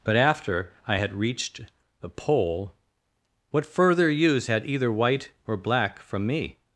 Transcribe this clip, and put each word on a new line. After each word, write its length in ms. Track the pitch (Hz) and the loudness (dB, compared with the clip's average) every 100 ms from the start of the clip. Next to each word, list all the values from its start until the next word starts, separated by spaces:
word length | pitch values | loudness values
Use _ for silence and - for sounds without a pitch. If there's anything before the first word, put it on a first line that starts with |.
But 120 | - | 2
after 560 | 110 139 156 - 87 92 _ - | 4 4 2 -2 -4 -4 _ -4
I 100 | 98 | -2
had 180 | 101 | -2
reached 480 | 98 110 127 - - 110 _ _ _ | -2 -4 -4 -10 -12 -20 _ _ _
the 80 | 87 | -16
Pole, 640 | - - 147 85 85 98 _ _ _ _ _ _ _ _ | -8 0 0 0 -4 -8 _ _ _ _ _ _ _ _
what 140 | 147 147 | -4 -2
further 440 | - 180 175 165 | 2 2 4 2
use 380 | 151 165 135 | 4 2 2
had 220 | - 110 - | 0 -2 -2
either 240 | 139 123 | -2 0
White 400 | 107 120 135 - _ - | 2 0 0 -6 _ -8
or 100 | 107 | -6
Black 420 | 107 123 101 - | 0 0 0 -4
from 280 | - 101 104 | -8 -4 -2
me? 320 | 151 85 - _ | -2 -6 -12 _